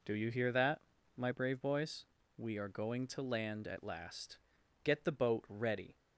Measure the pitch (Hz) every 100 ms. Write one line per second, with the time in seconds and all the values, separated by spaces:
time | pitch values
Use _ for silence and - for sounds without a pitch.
0 | - 107 110 123 123 123 135 156 _ _
1 | _ - 123 123 127 131 139 143 156 -
2 | - _ _ - 117 104 101 95 110 120
3 | 127 - 131 117 110 107 107 95 104 82
4 | 82 - - - _ _ _ _ - 147
5 | - 143 120 113 - 101 117 101 90 -
6 | _